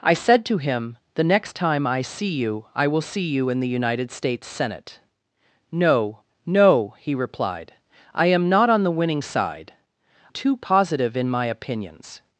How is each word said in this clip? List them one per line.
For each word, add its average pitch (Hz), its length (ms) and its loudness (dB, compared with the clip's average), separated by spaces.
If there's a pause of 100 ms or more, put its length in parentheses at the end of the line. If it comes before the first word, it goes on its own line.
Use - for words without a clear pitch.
I 170 120 4
said 233 300 4
to 220 120 0
him: 123 400 -2 (160)
"The 160 100 0
next 190 320 2
time 151 300 0
I 127 160 -2
see 196 300 -6
you, 110 420 -2
I 143 140 0
will 151 140 0
see 190 200 -6
you 139 280 -2
in 127 100 -2
the 127 80 -2
United 123 440 -2
States - 360 -6
Senate." - 520 -8 (720)
"No, 135 500 2 (240)
no," 170 520 4
he - 160 -6
replied, 104 600 -6 (420)
"I 165 120 2
am 180 220 2
not 208 200 4
on 220 140 4
the 180 80 2
winning 165 300 -2
side. 82 520 -6 (540)
too 269 300 -2
positive 156 580 0
in 127 140 0
my 123 160 -2
opinions." 110 760 -8 (180)